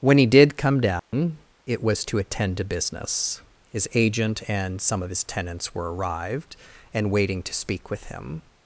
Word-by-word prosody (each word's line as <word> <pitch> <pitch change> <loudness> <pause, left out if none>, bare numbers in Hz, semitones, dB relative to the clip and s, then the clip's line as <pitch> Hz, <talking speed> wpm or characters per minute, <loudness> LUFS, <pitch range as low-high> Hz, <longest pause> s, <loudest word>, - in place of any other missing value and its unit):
When 140 +2 +7
he 135 - +8
did 140 +4 +8
come 135 -2 +2
down, 120 - -1 0.3
it 115 -3 -3
was 110 -2 +1
to 115 - -3
attend 100 -1 -3
to 100 - -2
business: 95 - -2 0.3
his - - 0
agent 110 -2 +1
and 95 -2 -3
some 100 0 +2
of 90 - -8
his 90 0 0
tenants 85 -3 -5
were 85 -1 -5
arrived, 90 0 -6 0.4
and 105 -2 -1
waiting 95 -3 0
to - - -7
speak - - -1
with - - -7
him. 75 +5 -12
105 Hz, 180 wpm, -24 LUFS, 95-120 Hz, 0.4 s, he